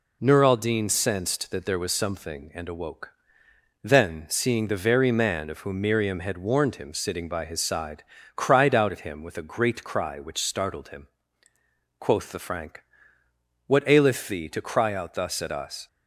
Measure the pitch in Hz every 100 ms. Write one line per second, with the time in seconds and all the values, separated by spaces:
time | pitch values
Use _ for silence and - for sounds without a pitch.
0 | _ _ 117 143 139 120 117 113 107 -
1 | 131 101 90 - - 95 95 92 90 -
2 | 104 98 - 73 76 87 85 85 82 69
3 | - _ _ _ _ _ _ _ 107 135
4 | 98 80 78 - 131 117 110 101 107 123
5 | 131 113 110 82 76 78 101 95 104 110
6 | 101 92 92 90 95 135 143 - 73 80
7 | - 90 85 85 78 82 - 87 78 76
8 | _ - - - - 131 139 123 104 85
9 | 82 76 82 87 78 - 120 117 - 110
10 | 80 71 73 - - - 95 76 - 71
11 | 78 _ _ _ _ _ _ _ _ _
12 | - 104 - 90 - 87 78 - _ _
13 | _ _ _ _ _ _ - 139 139 147
14 | 139 120 - 92 78 - - 127 110 98
15 | 87 - 90 - 80 73 69 - - _